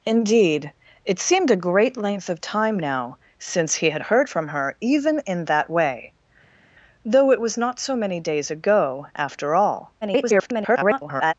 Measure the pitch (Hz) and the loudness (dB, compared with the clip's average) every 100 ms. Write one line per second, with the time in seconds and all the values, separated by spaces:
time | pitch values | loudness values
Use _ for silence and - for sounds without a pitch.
0 | - 226 208 233 180 151 147 _ _ _ | 2 0 4 4 4 2 -4 _ _ _
1 | - 185 - 370 330 190 175 185 247 254 | -4 -4 2 2 4 2 2 2 2 0
2 | 202 202 190 170 - 214 220 208 147 131 | -4 -4 -6 -8 -4 -2 0 -2 -2 -4
3 | 120 147 _ _ - 180 160 - 165 151 | -6 -12 _ _ -4 -2 -2 0 0 -2
4 | - 233 277 175 151 147 139 - 233 294 | 2 2 2 -4 -4 -4 -4 -4 0 0
5 | 294 302 - 180 165 151 - 165 151 120 | 0 -2 -2 -4 0 0 0 0 0 -2
6 | - _ _ _ _ _ _ _ _ _ | -14 _ _ _ _ _ _ _ _ _
7 | 220 262 269 220 226 233 240 247 - 254 | 2 4 6 4 0 -2 -4 -4 -6 -4
8 | 202 175 165 151 143 156 202 208 143 131 | -4 -4 -2 -4 -4 -4 2 2 2 -4
9 | 147 - 143 - 143 170 202 120 - _ | -10 -6 -6 -4 0 2 2 -2 -10 _
10 | 214 196 247 196 - 233 208 254 170 269 | -2 -2 2 2 2 -6 0 2 2 0
11 | 147 135 156 | -4 -2 -2